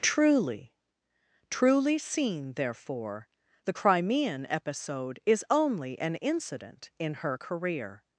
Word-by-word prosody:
Truly 300 -3 +4 0.8
truly 275 +4 +5
seen, 200 - -2
therefore, 115 -4 -5 0.4
the 190 - -1
Crimean 195 - +3
episode 140 -4 -5
is 220 -1 +4
only 225 - +2
an 165 +1 -2
incident 310 - -5
in 155 -2 -3
her 145 -6 -4
career. 155 - -5
165 Hz, 105 wpm, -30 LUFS, -, 0.8 s, truly